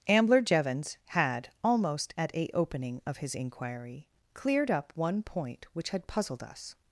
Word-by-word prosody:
Ambler 225 +5 +8
Jevons 150 - +1
had, 130 -9 +1
almost 215 -11 +2
at 160 -2 -2
a 165 -1 -1
opening 130 -7 -2
of 145 -2 -5
his 140 -2 -5
inquiry, 125 +1 -8 0.3
cleared 280 +2 +2
up 145 0 -1
one 170 +6 0
point 160 - -7
which 165 -1 -4
had 190 -2 -5
puzzled 195 - -3
us. - - -12
155 Hz, 155 wpm, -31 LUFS, 130-195 Hz, 0.3 s, Ambler